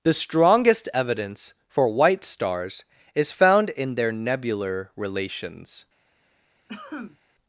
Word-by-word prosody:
The 160 -1 +3
strongest 220 +10 +4
evidence 115 -6 -3
for - - +1
white 190 - +3
stars 90 +1 -3 0.3
is 150 0 +3
found 195 +3 +5
in 130 - -6
their 115 -2 -1
nebular 110 -5 -5
relations. 95 -1 -7
120 Hz, 95 wpm, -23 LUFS, 100-165 Hz, 0.3 s, found